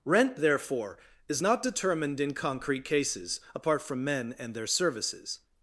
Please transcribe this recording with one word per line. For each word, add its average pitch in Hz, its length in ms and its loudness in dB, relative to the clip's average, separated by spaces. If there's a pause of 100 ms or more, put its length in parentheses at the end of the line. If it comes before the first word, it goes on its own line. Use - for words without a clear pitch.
Rent, 247 340 4
therefore, 135 600 2 (320)
is 147 140 0
not 214 200 4
determined 160 600 0
in 143 120 0
concrete 135 520 -2
cases 135 560 0 (120)
apart 151 280 0
from 131 240 -4
men 127 340 -2
and 117 160 -10
their 113 120 -4
services. - 720 -2 (240)